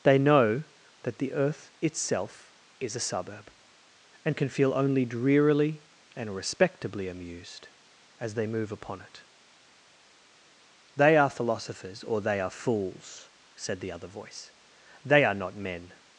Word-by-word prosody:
They 135 -1 +8
know 135 -3 +5 0.4
that 125 - -6
the 135 -1 -4
earth 140 +2 -2
itself 160 - -3 0.2
is - - -6
a - - -1
suburb, - - -7 0.7
and 155 -3 0
can 145 - -1
feel 135 +2 +2
only 135 -1 +2
drearily 145 +5 +3 0.3
and 110 -5 -7
respectably 105 - -1
amused 90 -1 -13 0.5
as 115 -3 -7
they 110 -1 -2
move 110 -1 -4
upon 105 - -11
it." - - -20 1.7
"They 150 +2 +8
are 140 -1 +7
philosophers 115 -4 -6
or 105 - -3
they 105 -1 0
are 95 -1 -3
fools," 100 -6 -5 0.3
said - - -7
the - - -7
other - - -13
voice. - - -14 0.5
"They 145 +2 +8
are 115 - +4
not 95 -1 -7
men. 90 -3 -9
120 Hz, 135 wpm, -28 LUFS, 100-145 Hz, 1.7 s, They